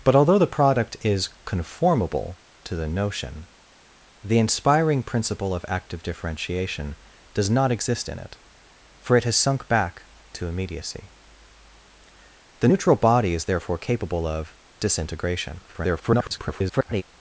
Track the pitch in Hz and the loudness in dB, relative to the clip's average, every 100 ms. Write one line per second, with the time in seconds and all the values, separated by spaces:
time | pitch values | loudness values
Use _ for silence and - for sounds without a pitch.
0 | - 131 143 196 170 - 139 127 110 - | 6 6 6 6 4 4 4 4 -2 -2
1 | 110 98 - - - 92 80 - 175 147 | 0 0 -2 -8 -6 -4 -4 0 2 2
2 | 85 73 53 92 _ _ - 82 78 87 | 0 -2 -6 -12 _ _ -8 -6 -2 -2
3 | 101 - 65 78 80 _ _ _ _ _ | -2 -4 -10 -12 -16 _ _ _ _ _
4 | _ _ 101 113 110 - 143 151 160 139 | _ _ 0 2 2 0 2 2 2 0
5 | - 120 110 98 98 90 - 92 - 87 | 0 -4 -2 -4 -2 -4 -4 -6 -6 -10
6 | - 85 85 78 - 90 92 - 73 69 | -8 -6 -6 -6 -6 -4 -4 -6 -8 -10
7 | - - - - 101 123 135 117 - 120 | -18 -20 -6 -2 2 2 2 0 -2 -4
8 | - - 87 - - _ _ _ - - | -6 -10 -14 -18 -20 _ _ _ -20 -18
9 | - 123 120 110 139 135 - 113 87 - | 2 4 4 0 0 -2 0 0 0 -6
10 | - - - - 87 87 92 78 - - | -20 -20 -20 -8 -6 -4 -6 -8 -10 -12
11 | 95 - - - - - - - - - | -16 -20 -20 -20 -20 -20 -20 -20 -20 -20
12 | - - - - _ - 120 190 - 135 | -20 -20 -20 -20 _ 0 2 4 4 4
13 | 113 120 101 85 - 90 - 85 - 120 | 6 4 2 -2 0 -2 -2 -6 -2 -4
14 | 82 85 82 80 78 - _ _ 104 - | -2 -2 -2 -4 -8 -14 _ _ -2 -2
15 | 78 80 90 90 - 85 - - 87 82 | -4 -4 -4 -4 -6 -12 -16 -4 -2 -2
16 | - 117 - - - - 95 - - 107 | 2 2 0 -8 -8 -4 -2 -2 -2 -4
17 | - _ | -6 _